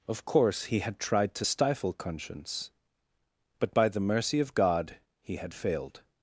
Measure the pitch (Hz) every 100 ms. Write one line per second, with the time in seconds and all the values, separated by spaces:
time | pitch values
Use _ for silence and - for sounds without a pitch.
0 | - 113 - 160 113 - - 110 - 101
1 | - 104 101 - 104 - 139 143 92 -
2 | 90 82 - 76 73 - - _ _ _
3 | _ _ _ _ _ _ 117 - 110 101
4 | 98 110 - 151 139 - 92 85 82 -
5 | _ _ - 90 87 - 101 78 67 -
6 | _ _